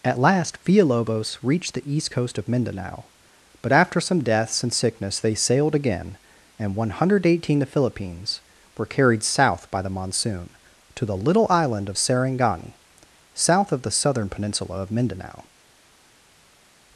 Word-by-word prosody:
At 125 -1 0
last 175 +6 +2
Villalobos 115 - +2
reached 155 +8 -1
the 140 +3 -6
east 155 +1 -2
coast 125 0 -4
of - - -6
Mindanao, 105 -6 -4 0.5
but - - 0
after 175 0 +5
some 175 -1 0
deaths 110 -1 +1
and 120 -2 -3
sickness 100 -5 -1
they 110 -1 -1
sailed 145 +8 +2
again 135 -6 -3 0.4
and 105 -2 -5
one 115 -1 -2
hundred 185 - +2
eighteen 165 -3 +3
THE 140 - +1
PHILIPPINES. 105 - -3 0.4
were - - -4
carried 120 -5 +3
south - - +2
by 95 - -3
the 95 - -7
monsoon 95 0 -4 0.4
to - - -4
the 100 -3 -4
little 215 - +3
island 125 - +1
of 100 - -8
Sarangani, 125 -6 0 0.6
south 195 +2 +3
of 140 -5 -1
the 110 - -5
southern 115 -3 +1
peninsula 95 -2 -5
of 95 +2 -8
Mindanao. 110 -5 -5
120 Hz, 150 wpm, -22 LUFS, 105-150 Hz, 0.6 s, after